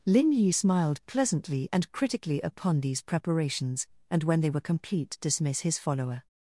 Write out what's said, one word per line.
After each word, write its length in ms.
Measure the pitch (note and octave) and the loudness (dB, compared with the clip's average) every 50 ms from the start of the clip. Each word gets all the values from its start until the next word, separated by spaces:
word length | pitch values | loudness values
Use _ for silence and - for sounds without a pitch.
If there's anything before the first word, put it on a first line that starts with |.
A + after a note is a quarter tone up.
| _ | _
Lin 240 | G3 F#3+ B3 C#4+ D#4 | 4 4 6 6 6
Yi 200 | D4 B3 G#3 F#3 | 4 4 4 4
smiled 560 | F3 - - F#3+ F#3 F3+ E3+ D3+ D3 - _ | 2 2 2 2 4 4 2 2 0 -4 _
pleasantly 600 | - - C4 C4+ A3+ F#3 D3 - - C#3+ C3+ C3 - - | -4 0 0 0 2 0 -2 -2 -2 -4 -4 -2 0 -2
and 180 | F#3 E3 _ | -2 -2 _
critically 480 | - - C#4 B3 - - - E3 D3 C#3 | -2 -2 -2 -2 -2 -4 -2 -2 -2 -2
upon 380 | - E3 _ - - F#3+ D#3+ C#3+ | -2 -6 _ -4 -2 0 0 2
these 220 | C3+ C3+ C3 - | 0 -2 -4 -6
preparations, 840 | - - F3 D#3+ - F3 E3 E3 D#3 C#3 - - C3+ B2+ B2+ B2+ - - - - - _ | -4 -4 -4 -2 0 0 0 0 0 -2 -4 -4 -4 -4 -4 -6 -8 -12 -14 -20 -8 _
and 140 | F3 E3 D#3 | -2 0 2
when 160 | D#3+ E3 E3 | 2 2 2
they 100 | D#3 D3+ | 2 2
were 120 | C#3+ D3 | 0 -2
complete 560 | - - E3+ D#3+ - - G#3 E3+ C#3+ - - _ | -2 -2 -2 -2 -2 -4 -4 -4 -4 -4 -10 _
dismiss 420 | - D#3 - - D#3 C#3+ C#3 - | -4 -4 -2 0 0 -2 -2 -2
his 160 | - E3+ D#3 | -2 -2 -4
follower. 460 | - - D#3 C#3+ C3+ B2+ B2+ B2 B2+ _ _ _ _ | -2 -2 -2 -2 -2 -2 -4 -6 -8 _ _ _ _